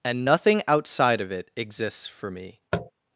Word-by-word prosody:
And 125 0 -2
nothing 205 - +5
outside 140 -5 +3
of 95 - -6
it 90 -2 -8
exists 110 -1 -5
for 105 - -11
me. 90 0 -15
115 Hz, 150 wpm, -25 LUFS, 100-150 Hz, -, nothing